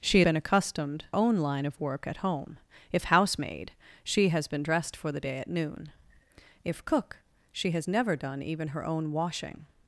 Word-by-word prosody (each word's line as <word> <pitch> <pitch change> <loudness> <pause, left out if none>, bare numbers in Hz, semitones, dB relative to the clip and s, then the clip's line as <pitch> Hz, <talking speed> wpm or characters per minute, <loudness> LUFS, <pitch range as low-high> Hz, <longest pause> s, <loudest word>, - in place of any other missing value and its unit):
She 200 - +7
been 170 -2 +6
accustomed 155 -3 +1
own 220 +2 +5
line 140 -3 0
of 145 - -7
work 140 -2 -4
at 165 0 -5
home; 165 -5 -3 0.3
if 180 - +1
housemaid, 180 +4 +3 0.3
she 200 -3 +4
has 160 -4 +1
been 145 0 -3
dressed 160 0 0
for 155 - -4
the - - -6
day 135 -1 -4
at 130 - -8
noon; 155 -2 -4 0.7
if - - -5
cook, - - 0 0.3
she 190 - -1
has 165 -3 -2
never 205 -1 +2
done 135 -1 -6
even 160 +1 -5
her 150 +1 -6
own 160 -2 -2
washing. 155 -1 -4
160 Hz, 180 wpm, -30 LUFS, 145-175 Hz, 0.7 s, She